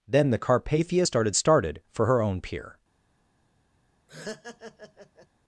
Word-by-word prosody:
Then 140 -1 +2
the 110 - -1
Carpathia 165 +8 0
started 115 - 0
started 155 - +2
for - - -2
her 130 -2 +2
own 100 -4 -3
pier. - - -13
130 Hz, 100 wpm, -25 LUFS, 110-155 Hz, -, Then